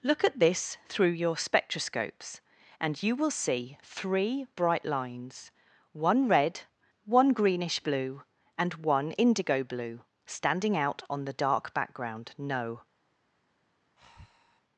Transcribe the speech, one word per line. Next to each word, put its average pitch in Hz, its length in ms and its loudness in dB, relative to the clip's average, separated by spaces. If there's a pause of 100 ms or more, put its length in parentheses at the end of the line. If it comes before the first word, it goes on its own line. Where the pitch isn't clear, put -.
Look 294 200 2
at 359 160 0
this 175 380 2 (100)
through 180 240 2
your 170 240 -2
spectroscopes - 1040 -4 (400)
and 156 240 -4
you 226 160 0
will 302 140 -2
see 127 520 -4
three 208 720 -4
bright 170 300 0
lines, 127 680 -6 (400)
one 202 380 2
red, 160 320 4 (460)
one 262 260 6
greenish 180 460 2
blue, 135 420 -4 (380)
and 175 160 -2
one 156 380 0
indigo 196 500 4
blue, 120 380 -6 (260)
standing 180 500 0
out 143 320 0
on 139 160 -4
the 139 80 -6
dark 139 400 0
background 117 640 -6
(No. 123 440 -6 (2000)